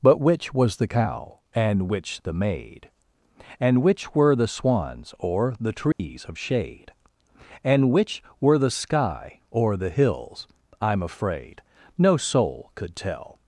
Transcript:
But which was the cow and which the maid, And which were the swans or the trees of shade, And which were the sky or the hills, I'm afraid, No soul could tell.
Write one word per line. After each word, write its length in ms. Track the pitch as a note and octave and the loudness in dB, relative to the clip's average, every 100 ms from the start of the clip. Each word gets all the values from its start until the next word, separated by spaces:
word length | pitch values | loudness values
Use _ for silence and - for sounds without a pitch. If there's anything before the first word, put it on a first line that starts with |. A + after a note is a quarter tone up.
But 160 | C3 D3 | 6 6
which 340 | C#3+ E3+ - | 2 0 -2
was 240 | C3 C3 - | 0 0 0
the 100 | B2+ | -2
cow 520 | A#2 A2 - - - _ | 0 -2 -4 -14 -20 _
and 360 | A#2 A2 G2+ F#2 | -2 0 0 0
which 320 | G2+ - - | -4 -6 -10
the 100 | - | -6
maid, 560 | E2 G2+ D2+ A1+ - - _ _ _ _ _ - - | -4 -2 -4 -10 -20 -20 _ _ _ _ _ -20 -2
And 240 | B2+ B2 | 2 4
which 320 | E3 G3+ - | 4 0 -2
were 200 | D3+ D3 | 2 4
the 120 | C3+ A2+ | 4 0
swans 680 | - C3 A#2 C#2 A#1+ A1+ - | 0 0 0 -2 -10 -18 -8
or 360 | F2+ F2+ B2 A#2 | -4 -2 -2 -4
the 140 | A2+ | -8
trees 520 | - D3 - E2 B2 | -4 -2 -2 -6 -10
of 120 | - E2+ | -16 -14
shade, 540 | - B2+ C#2 - - _ _ _ _ _ - - | -4 -2 -2 -12 -20 _ _ _ _ _ -20 -8
And 280 | C3 C#3 C3 | 0 2 4
which 320 | E3 G#3+ - _ _ | 2 0 -6 _ _
were 180 | C3+ D3+ | 2 4
the 140 | C3 | 2
sky 680 | - - D3+ A2+ C2 - - _ | -2 -4 -2 -2 -6 -14 -20 _
or 260 | A#2 A2 G2+ | -2 0 0
the 140 | F#2 | -2
hills, 580 | C3+ C3+ C2 - - - _ _ _ | 2 0 0 -10 -16 -20 _ _ _
I'm 220 | G#2+ G2+ | -2 -2
afraid, 580 | F2 - G2+ D#2 C#2 - _ _ - - | -4 -4 -4 -4 -10 -20 _ _ -14 2
No 200 | F#3 E3 | 4 4
soul 540 | - C#3 F2+ B1 - | 2 0 0 -4 -16
could 200 | - F2 | -12 -12
tell. 420 | - G2 C2+ - - | -8 -8 -8 -12 -20